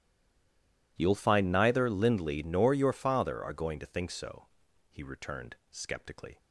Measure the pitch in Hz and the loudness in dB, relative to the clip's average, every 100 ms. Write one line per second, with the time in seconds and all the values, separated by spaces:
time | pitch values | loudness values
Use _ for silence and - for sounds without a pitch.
0 | _ _ _ _ _ _ _ _ _ - | _ _ _ _ _ _ _ _ _ 0
1 | 87 101 - 104 92 90 113 127 123 95 | 2 4 4 4 4 4 4 2 0 2
2 | 117 110 76 73 80 87 120 143 135 - | 4 4 0 -4 -2 2 4 4 0 0
3 | 135 131 82 58 - 76 80 76 - 87 | -2 0 0 -4 -8 -4 -4 -4 -6 -6
4 | 90 - - - - _ _ _ _ - | -6 -6 -10 -12 -20 _ _ _ _ -14
5 | 67 67 - 69 58 - _ - - 64 | -12 -10 -8 -8 -10 -16 _ -14 -8 -8
6 | - - - - _ | -8 -14 -16 -18 _